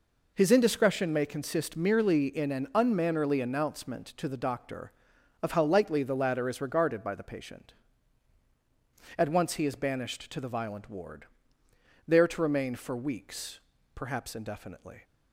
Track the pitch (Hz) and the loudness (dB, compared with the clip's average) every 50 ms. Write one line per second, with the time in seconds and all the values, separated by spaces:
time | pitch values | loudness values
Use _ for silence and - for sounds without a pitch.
0 | _ _ _ _ _ _ _ - 196 175 240 262 240 220 - - 226 196 - - | _ _ _ _ _ _ _ 2 6 8 8 8 8 4 4 4 4 4 4 2
1 | 196 165 156 151 147 147 - 151 143 - - 165 143 - - 160 165 196 220 226 | -2 0 2 0 0 0 -4 -8 -6 -2 -2 -2 -4 -2 -4 0 2 2 4 4
2 | 220 202 170 147 139 135 - 156 147 139 139 131 139 - - 208 240 247 220 180 | 4 4 4 4 4 2 0 -2 -2 -2 -2 -2 -4 0 2 2 2 4 2 2
3 | 165 170 165 156 151 143 143 139 123 120 131 143 156 139 - - - - 120 113 | 2 2 2 0 2 2 2 0 0 -2 -2 -2 -2 -4 -4 -8 -10 -10 -10 -10
4 | - - - - - 143 135 123 139 131 123 117 - - - 85 82 - _ _ | -10 -16 -12 -8 -6 -6 -6 -4 -4 -4 -4 -6 -10 -12 -12 -12 -12 -16 _ _
5 | _ _ _ _ _ _ _ _ - 165 - 170 156 147 180 208 208 - 156 147 | _ _ _ _ _ _ _ _ -6 -2 0 2 2 6 4 4 4 4 0 -2
6 | 139 123 135 131 135 131 127 127 123 127 117 - 143 131 123 165 165 151 120 104 | 0 0 0 0 0 0 0 0 -2 -4 -4 -4 -6 -2 0 2 2 2 -2 -4
7 | - 104 98 95 - - 110 90 - - - - - - _ _ _ _ _ _ | -6 -6 -8 -8 -10 -12 -12 -12 -12 -14 -18 -18 -20 -20 _ _ _ _ _ _
8 | _ _ _ _ _ _ _ _ _ _ _ _ _ _ _ _ _ _ _ _ | _ _ _ _ _ _ _ _ _ _ _ _ _ _ _ _ _ _ _ _
9 | - - - - 170 143 160 180 170 156 - - 156 143 127 - - 139 135 131 | -20 -14 0 0 0 2 4 2 2 2 -2 -2 -2 -2 -2 -2 -2 -2 -2 -2
10 | 123 110 - - - - - 156 127 123 117 117 117 107 101 104 104 - 104 95 | -6 -8 -8 -10 -12 -10 -10 -8 -8 -4 -4 -4 -4 -4 -8 -10 -12 -12 -12 -12
11 | 85 76 76 73 - - _ _ _ _ _ _ _ _ _ _ _ _ _ _ | -12 -12 -16 -18 -20 -20 _ _ _ _ _ _ _ _ _ _ _ _ _ _
12 | _ - 160 165 170 170 - - 165 151 143 139 135 127 123 - - - 131 120 | _ 6 6 6 8 6 4 -2 0 2 2 0 0 -2 -6 -8 -8 -8 -8 -4
13 | 123 147 127 92 - - - - - - - - _ _ _ _ _ _ _ - | -4 -4 -6 -6 -10 -14 -12 -12 -12 -12 -14 -16 _ _ _ _ _ _ _ -10
14 | 139 120 143 120 - - - 117 107 107 104 - - 104 85 - _ 92 - - | -8 -6 -6 -6 -6 -8 -12 -10 -8 -8 -10 -10 -12 -16 -16 -16 _ -18 -18 -18
15 | - _ _ _ _ _ | -20 _ _ _ _ _